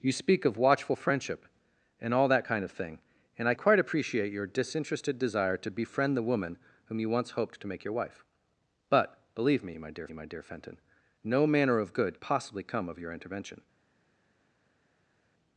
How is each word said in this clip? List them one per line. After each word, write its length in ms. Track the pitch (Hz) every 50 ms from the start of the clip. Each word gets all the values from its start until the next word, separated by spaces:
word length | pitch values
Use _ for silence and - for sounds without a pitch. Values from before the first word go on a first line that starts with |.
| -
You 80 | 131
speak 340 | 127 - - - 190 185 -
of 120 | 135 101
watchful 380 | 107 123 131 139 - - - 135
friendship 500 | - - - 139 131 - - 85 - - - _ _ _ _ _ _ _ _ _ _
and 120 | 117 117
all 160 | 120 127 139
that 200 | 131 131 120 -
kind 180 | - 117 104 95
of 80 | 85
thing, 280 | - - 95 82 80 - _ _ _ _ _ _ _
and 120 | - 117 120
I 40 | 120
quite 240 | - - 202 214 190
appreciate 540 | 170 - - 156 123 - - 117 101 104
your 140 | 101 101 101
disinterested 720 | 95 - 131 123 - - 160 147 - 156 143 - 147 135 120
desire 400 | 131 120 104 107 95 92 92 90
to 120 | - 110
befriend 460 | 95 110 113 - - - 139 143 139
the 60 | 127
woman 340 | 113 117 123 107 90 82 85 - _ - _ _ _
whom 120 | _ 110 110
you 120 | 110 110
once 200 | 113 120 120 -
hoped 300 | - 120 110 95 - -
to 60 | -
make 180 | 101 92 87 -
your 80 | 101
wife. 320 | 110 120 101 - - - _ _ _ _ _ _ _ _ _ _ _ _ _ _
But, 300 | - 131 101 - - _ _ _ _
believe 280 | - 117 143 147 120
me, 140 | 104 90 80
my 140 | 80 78 78
dear 160 | 76 82 80 78
my 140 | 80 78 78
dear 160 | 78 87 80
Fenton, 400 | - - 87 82 - - - _ _ _ _ _ _ _ _ _
no 240 | - 110 123 135 151
manner 320 | 156 151 147 143 135 120 110
of 140 | 104 90
good 260 | - - 113 90 80
possibly 460 | - - - 147 131 - - 110 98 90
come 260 | - - 117 92 85
of 80 | 82
your 140 | 87 85 82
intervention. 500 | 85 82 - 85 92 101 - - - - _ _ _ _ _ _ _ _ _ _ _ _ _ _ _ _ _ _ _ _ _ _ _ _ _ _ _ _ _ _ _ _ _ _ _ _ _ _ _